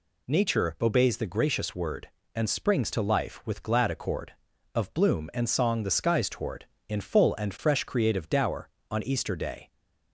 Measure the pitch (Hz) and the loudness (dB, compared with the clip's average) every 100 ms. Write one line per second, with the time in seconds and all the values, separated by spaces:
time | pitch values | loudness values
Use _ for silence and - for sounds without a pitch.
0 | _ _ - 156 208 117 85 - 117 123 | _ _ 0 2 2 2 0 2 2 6
1 | 127 110 101 95 147 - - 90 82 67 | 4 2 -2 0 0 0 -4 -4 -4 -4
2 | - _ _ - 110 - - 185 107 - | -10 _ _ -4 -2 0 2 2 0 -2
3 | 101 98 65 - - 104 - 117 110 82 | 2 0 0 -8 -6 -6 0 2 2 -2
4 | - 73 50 - _ _ _ 117 101 - | -4 -4 -6 -18 _ _ _ -4 -4 0
5 | 190 127 - 127 120 - 120 113 101 - | 2 2 -2 -4 -2 0 0 0 -2 0
6 | 170 160 104 - 73 67 - _ - 104 | 0 0 -2 -4 -8 -8 -16 _ -6 -6
7 | - 214 135 - 104 - 156 143 - 123 | 2 4 4 2 -4 -2 0 0 -2 0
8 | 110 98 80 139 113 73 - _ _ 110 | 2 0 0 0 0 -2 -10 _ _ -6
9 | 120 135 - 87 78 60 - _ _ _ | -2 -4 -2 -4 -4 -6 -14 _ _ _
10 | _ | _